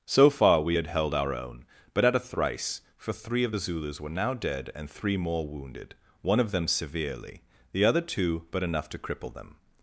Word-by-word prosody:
So 140 +2 +9
far 140 - +6
we 85 +2 +1
had 85 -2 +1
held 80 -2 -1
our 70 -1 0
own, - - -9 0.3
but - - +4
at 125 +1 +6
a - - +5
thrice, 125 0 -3 0.2
for - - -5
three 120 +3 -1
of 115 -3 -2
the 105 - -2
Zulus 80 -5 -5
were 75 0 -8
now 105 +10 -1
dead 70 - -4
and 75 0 -10
three 100 +5 -2
more 85 -3 -2
wounded, 70 -3 -12 0.3
one 100 +7 +3
of 110 -4 +1
them 85 -4 -1
severely, 80 -1 -2 0.3
the 100 +3 +3
other 170 +7 +5
two 85 - -2
but 95 -1 -2
enough 80 -4 -2
to - - -8
cripple - - -8
them. - - -15
85 Hz, 215 wpm, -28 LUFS, 75-110 Hz, 0.3 s, So